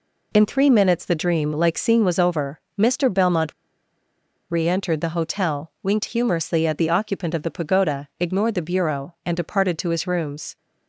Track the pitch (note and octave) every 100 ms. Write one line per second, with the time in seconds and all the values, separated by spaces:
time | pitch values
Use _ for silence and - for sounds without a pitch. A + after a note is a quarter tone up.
0 | _ _ _ G#3 G#3 - C#4+ A3+ F#3+ F3
1 | - D#3 F3+ E3+ D3+ D3+ E3+ - - A#3
2 | G3 E3+ F3+ E3+ C#3 D3+ _ - A3 -
3 | C4 F#3+ F#3 E3+ D#3 _ _ _ _ _
4 | _ _ _ _ _ E3+ E3 F#3 F#3 D#3
5 | E3 E3+ E3 - F3+ D3 D#3+ _ F#3+ G#3
6 | - A3+ A#3+ E3+ - E3 D#3+ D3+ E3 F3
7 | G#3+ G3 D#3+ D#3 D#3 - D3+ F#3+ F#3 C#3
8 | C#3+ _ E3+ F#3 A3+ G3 D#3+ F#3 E3 C#3+
9 | C#3+ _ - E3+ E3 G3+ F#3+ E3 F3 E3
10 | F3+ F3+ D3+ D3 - - _ _